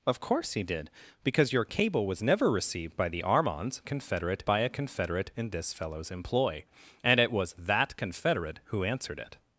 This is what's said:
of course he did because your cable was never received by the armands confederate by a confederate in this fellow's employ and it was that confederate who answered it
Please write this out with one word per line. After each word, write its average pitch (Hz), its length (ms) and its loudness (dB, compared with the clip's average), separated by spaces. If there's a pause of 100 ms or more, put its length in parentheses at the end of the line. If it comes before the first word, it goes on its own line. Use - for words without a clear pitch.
of 127 120 0
course - 340 -2
he 107 100 -2
did 82 260 -4 (340)
because 135 300 4
your 120 120 4
cable 170 420 0
was 95 160 -2
never 190 280 4
received 85 460 0
by 92 100 2
the 85 140 -4
armands 107 600 0
confederate 92 640 -2
by 104 140 2
a 120 100 2
confederate 95 680 -4
in 113 140 -4
this 85 240 -6
fellow's 80 380 -8
employ 90 540 -2 (380)
and 123 160 6
it 120 120 4
was 98 220 0
that 104 440 0
confederate 95 680 -2
who 101 180 -2
answered 104 360 -4
it - 200 -12 (200)